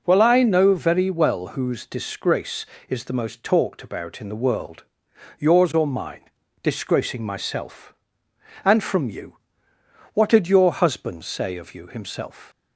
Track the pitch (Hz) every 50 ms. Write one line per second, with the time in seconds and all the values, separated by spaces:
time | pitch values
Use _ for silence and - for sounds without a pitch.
0 | _ - 185 196 214 240 240 254 254 226 185 180 190 202 196 170 127 165 175 180
1 | 185 190 180 160 160 135 104 90 90 - - 139 127 127 123 113 - _ - 120
2 | - - - - - 175 165 107 - - - - - _ - - - _ 135 120
3 | - - 131 123 113 107 - _ - - 185 170 127 104 - - - - 101 90
4 | 85 85 - - 110 101 107 110 120 131 113 95 82 - 85 - _ _ _ _
5 | _ _ _ _ - - - _ 147 151 170 180 180 165 135 160 156 147 131 113
6 | 85 76 76 - _ _ _ _ _ _ _ _ - - - - - - 175 147
7 | 123 - - 117 113 104 98 95 - - - 120 73 - - - - - _ _
8 | _ _ _ _ _ _ _ _ _ - - - - 190 220 220 - - - 180
9 | 143 113 - - - - _ _ _ _ _ _ _ _ _ _ _ _ _ _
10 | - _ _ 202 220 - - 220 175 170 196 190 185 180 139 - 185 156 - -
11 | - 117 90 82 - - - - 117 95 90 87 82 - - 85 85 90 - 113
12 | 101 - - - - - - - - - _ _ _ _ _